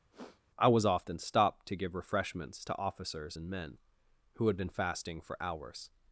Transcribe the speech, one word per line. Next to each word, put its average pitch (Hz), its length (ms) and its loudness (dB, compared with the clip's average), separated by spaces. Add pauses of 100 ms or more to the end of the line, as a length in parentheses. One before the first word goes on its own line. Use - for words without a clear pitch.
(580)
I 120 100 6
was 113 180 8
often 87 320 2
stopped - 500 2
to 101 80 -4
give 90 200 -4
refreshments 87 680 -4
to - 140 -4
officers 87 600 -6
and 82 160 -8
men, 85 260 -8 (580)
who 117 120 0
had 104 100 4
been 92 140 -2
fasting 87 500 -4
for - 220 -10
hours. 80 480 -6 (220)